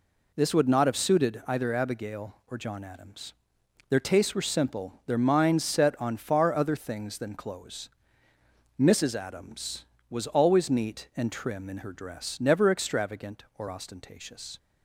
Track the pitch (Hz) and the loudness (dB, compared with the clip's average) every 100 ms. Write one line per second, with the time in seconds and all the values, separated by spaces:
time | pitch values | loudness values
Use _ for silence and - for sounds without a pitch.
0 | _ _ _ - 143 165 131 131 139 - | _ _ _ -2 2 4 6 6 4 2
1 | - 190 123 107 - 127 123 117 127 117 | 4 4 4 -2 -4 -2 0 0 -2 -4
2 | 107 107 104 - _ 117 113 101 95 92 | -6 -8 -10 -16 _ -8 -8 -8 -12 -16
3 | 95 - - _ _ _ _ _ _ 135 | -18 -16 -18 _ _ _ _ _ _ 0
4 | - 190 208 202 - - 131 107 95 - | 4 2 2 -2 -2 0 -2 -4 -10 -12
5 | - 117 127 147 160 160 - - 147 - | -4 0 4 4 4 2 0 4 2 2
6 | 120 113 - 151 170 151 151 151 - 107 | -6 -6 0 2 2 2 0 -2 -6 -8
7 | 104 - 107 101 110 90 90 - - _ | -8 -8 -10 -10 -10 -12 -14 -16 -16 _
8 | _ _ _ _ _ _ _ - 143 214 | _ _ _ _ _ _ _ 4 4 6
9 | 143 110 92 90 - - - - - _ | 2 -4 -8 -12 -16 -14 -12 -12 -16 _
10 | _ 120 123 147 165 185 165 123 110 - | _ -8 -2 4 6 4 4 0 0 -8
11 | - - 117 - 131 98 95 98 104 87 | -12 -4 -4 -4 -6 -6 -8 -10 -10 -12
12 | 92 85 - - 127 165 202 185 - 127 | -12 -10 -12 0 2 6 4 2 -2 -2
13 | 104 104 101 104 - - 104 92 - 95 | -2 -6 -10 -12 -20 -12 -12 -10 -14 -16
14 | - 98 - - - - _ _ | -18 -18 -18 -14 -16 -16 _ _